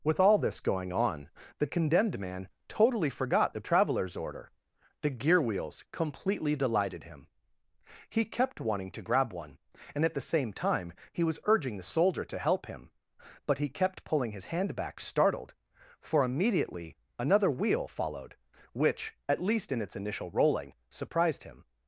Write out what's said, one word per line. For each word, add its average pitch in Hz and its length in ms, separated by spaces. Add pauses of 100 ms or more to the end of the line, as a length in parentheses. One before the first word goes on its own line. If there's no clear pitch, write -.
With 156 160
all 196 200
this 120 220
going 92 300
on, 87 380 (300)
the 147 80
Condemned 165 520
Man 95 300 (180)
totally 208 440
forgot 147 420
the 107 80
Traveler's 127 560
order. 76 320 (520)
The 151 100
gear 139 280
wheels 98 520
completely 156 640
delighted 104 480
him. 73 240 (840)
He 220 160
kept - 340
wanting 101 340
to 110 100
grab 120 280
one, 76 280 (340)
and 147 100
at 160 120
the 135 120
same 127 260
time 113 380 (220)
he 170 100
was 160 200
urging 143 340
the 90 60
Soldier 160 420
to 95 140
help 170 260
him. 65 260 (540)
But 139 140
he 143 100
kept - 340
pulling 131 280
his 101 140
hand 165 300
back 82 240
startled, 147 540 (460)
for 147 240
immediately 127 720 (220)
another 175 320
wheel 127 360
followed, 71 520 (340)
which, - 460 (100)
at 143 160
least 208 300
in 117 80
its 101 160
initial 101 340
rolling, 101 440 (140)
surprised - 540
him. 64 220 (240)